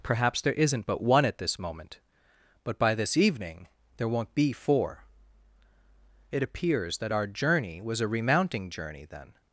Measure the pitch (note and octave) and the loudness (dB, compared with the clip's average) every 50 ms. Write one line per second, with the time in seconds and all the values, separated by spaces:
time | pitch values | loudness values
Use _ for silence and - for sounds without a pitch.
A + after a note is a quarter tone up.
0 | - - A#2+ A#2 B2 B2 - - - C#3+ - - D#3 C#3+ C3 A#2 G#2 - G2 - | -2 -2 0 2 2 0 0 2 -2 0 2 2 2 2 2 -2 -2 -4 -4 0
1 | G2+ A#2 B2+ C#3 D3 A2 - - F#2 E2+ - - F#2 E2+ E2 D#2+ D2+ - - _ | 4 6 6 6 6 4 0 -2 -6 -6 -6 -4 -6 -8 -8 -10 -14 -18 -20 _
2 | _ _ _ _ _ _ _ _ _ _ _ _ _ B2 A2+ _ A#2+ A2 A2 G#2+ | _ _ _ _ _ _ _ _ _ _ _ _ _ -8 0 _ 4 4 4 2
3 | G#2+ - - D3+ G3 G#3+ D#3+ A2+ F#2+ E2 E2 E2+ - _ _ _ _ _ _ - | -2 0 2 4 4 4 2 0 -10 -10 -12 -16 -20 _ _ _ _ _ _ -4
4 | A#2 A2+ A#2 A#2 A2 - _ D3 D3 C#3+ - - - - C#3+ C3 F#2+ D2 - - | -2 -2 0 -2 -4 -2 _ 2 2 2 0 -2 2 2 4 4 2 0 -6 -14
5 | - - _ _ - _ _ _ _ _ _ _ _ _ _ _ _ _ _ _ | -20 -20 _ _ -20 _ _ _ _ _ _ _ _ _ _ _ _ _ _ _
6 | _ _ _ _ _ _ - C#3 C3+ - - - F3 E3+ D#3 A2+ F2+ E2+ F2 - | _ _ _ _ _ _ -2 -2 -2 -4 -4 -4 0 0 0 0 0 -4 -6 -6
7 | A2 A2 G#2+ G#2+ G#2 G2+ G2+ - C#3 D3 E3+ E3 A#2 F2 D#2+ E2+ G#2 A2+ A2+ G#2+ | -4 -2 -2 -2 -2 -4 -4 -2 0 2 2 2 0 -4 -10 -8 -6 -4 -2 -2
8 | A#2 G#2 A2+ A2+ A2+ B2 C#3 F3 F#3+ F3 - G#2+ F#2+ F2+ - - D#2+ D2+ D2+ C#2+ | 0 0 0 0 2 2 2 2 2 0 -4 -6 -6 -8 -8 -10 -10 -10 -10 -12
9 | D2+ D2+ - D2+ C2+ - - _ _ _ | -14 -14 -14 -16 -16 -16 -20 _ _ _